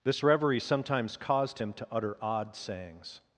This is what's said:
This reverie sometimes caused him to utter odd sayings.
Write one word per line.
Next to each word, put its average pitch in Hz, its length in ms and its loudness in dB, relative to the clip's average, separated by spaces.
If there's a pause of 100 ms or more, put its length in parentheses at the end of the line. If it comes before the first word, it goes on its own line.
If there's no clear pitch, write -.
This 135 200 0
reverie 147 360 6
sometimes 135 560 0
caused 139 440 0
him 107 160 -4
to - 180 -10
utter 107 300 -2
odd 107 340 -4
sayings. 87 640 -12 (180)